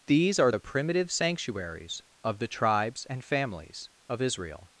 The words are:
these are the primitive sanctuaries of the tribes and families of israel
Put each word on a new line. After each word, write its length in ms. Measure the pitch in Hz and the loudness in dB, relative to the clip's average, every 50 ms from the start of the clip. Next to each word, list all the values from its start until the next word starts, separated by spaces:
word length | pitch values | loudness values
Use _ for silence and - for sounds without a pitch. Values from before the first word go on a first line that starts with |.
| _ | _
these 320 | - 147 151 175 190 196 185 | 6 6 6 6 4 4 4
are 120 | 139 123 | 4 4
the 120 | 113 101 | 4 2
primitive 500 | - - - 135 147 165 170 180 180 175 | -4 -2 -2 -2 0 2 2 0 0 0
sanctuaries 920 | - - 165 165 175 170 - - 104 98 87 85 82 82 82 85 - - - _ _ _ | 0 0 0 0 0 -2 -4 -6 -6 -6 -6 -6 -8 -10 -10 -12 -12 -12 -14 _ _ _
of 160 | - 113 110 104 | -4 -4 -2 -2
the 100 | 120 110 | -6 -6
tribes 580 | - - 120 113 107 104 107 117 123 - - | -2 2 4 4 4 4 2 -2 -4 -8 -8
and 200 | - 131 127 - | -8 -8 -8 -2
families 640 | - 147 139 139 123 95 80 80 - - - - - _ _ _ - | 0 0 0 0 -2 -4 -10 -12 -14 -16 -16 -16 -18 _ _ _ -6
of 120 | 120 117 | -2 -2
israel 500 | 131 131 - - 90 80 73 - - - _ _ | 0 -2 -2 -4 -8 -10 -10 -14 -16 -20 _ _